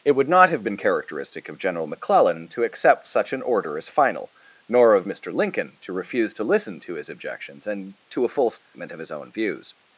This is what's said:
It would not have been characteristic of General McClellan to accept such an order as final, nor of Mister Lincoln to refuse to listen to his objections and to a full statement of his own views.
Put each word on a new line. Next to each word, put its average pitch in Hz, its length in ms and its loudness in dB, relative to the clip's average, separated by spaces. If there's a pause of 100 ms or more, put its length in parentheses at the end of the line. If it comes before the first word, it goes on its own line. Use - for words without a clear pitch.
It 143 100 4
would 131 160 2
not 185 200 8
have 135 140 -2
been 101 140 -2
characteristic 80 680 -2
of 78 120 -14
General 85 260 -2
McClellan 85 640 2
to - 140 -2
accept - 440 2
such - 260 -2
an 131 100 -6
order 82 340 0
as 82 100 -10
final, 95 460 0 (340)
nor 117 280 8
of 92 120 2
Mister 92 280 -8
Lincoln 110 480 -4
to 95 120 -10
refuse 104 420 -2
to 107 100 -4
listen 123 360 0
to 87 140 -12
his 73 140 -10
objections 71 580 -12
and 98 280 -8 (160)
to 127 120 -2
a 113 80 0
full 123 200 2
statement - 420 -16
of 82 80 -14
his 80 100 -10
own 71 220 -10
views. 104 420 -6 (220)